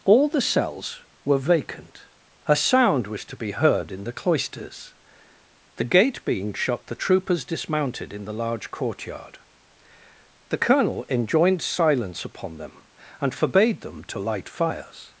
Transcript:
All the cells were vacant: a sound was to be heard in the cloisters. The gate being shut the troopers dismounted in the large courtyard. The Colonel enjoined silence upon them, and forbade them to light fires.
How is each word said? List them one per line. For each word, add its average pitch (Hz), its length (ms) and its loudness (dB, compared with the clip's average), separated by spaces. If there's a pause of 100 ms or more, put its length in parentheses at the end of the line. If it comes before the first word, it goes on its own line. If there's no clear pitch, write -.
All 262 260 6
the 302 120 0
cells 92 640 -2 (180)
were 143 140 4
vacant: - 680 -2 (400)
a 151 80 6
sound 190 500 4
was 104 200 -8
to - 100 -12
be 107 160 -6
heard 101 400 2
in 95 120 -8
the 113 80 -6
cloisters. - 840 -4 (800)
The - 80 -4
gate 185 420 4
being 104 280 -2
shut - 340 -4
the 120 80 -6
troopers 185 500 0
dismounted 151 640 -4
in 104 140 -10
the 104 80 -8
large 113 380 -4
courtyard. - 640 -6 (1120)
The 156 80 0
Colonel 170 500 2
enjoined 160 540 2
silence 131 640 0
upon 82 320 -10
them, - 300 -14 (320)
and 135 160 -2
forbade 185 460 2
them 78 240 -10
to - 140 -8
light 101 300 -4
fires. - 600 -4 (100)